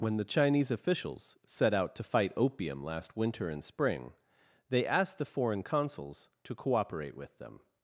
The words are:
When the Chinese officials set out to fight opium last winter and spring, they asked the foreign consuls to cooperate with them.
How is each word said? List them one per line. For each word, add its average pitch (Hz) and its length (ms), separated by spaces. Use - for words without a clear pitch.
When 110 160
the 104 80
Chinese 143 460
officials - 720
set 110 300
out 92 180
to - 100
fight 104 320
opium 80 480
last 80 320
winter 110 340
and 76 140
spring, 76 500
they 123 160
asked 175 360
the 143 120
foreign 113 300
consuls 95 720
to 120 120
cooperate 87 640
with 69 180
them. 55 240